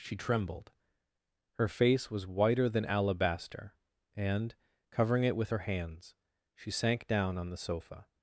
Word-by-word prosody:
She 110 - -7
trembled: 100 -6 -2 0.8
her 115 - +1
face 125 +5 +4
was 105 -3 -5
whiter 110 +7 +4
than 110 -2 0
alabaster, 90 -4 -1 0.4
and, 105 +3 -2 0.3
covering 120 +2 +3
it 125 - +3
with 115 -1 -2
her 115 -1 -3
hands, 85 -3 -6 0.4
she - - -10
sank 115 0 +1
down 95 -4 +1
on 90 0 -5
the 90 - -9
sofa. 85 -3 -7
105 Hz, 145 wpm, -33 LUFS, 90-115 Hz, 0.8 s, face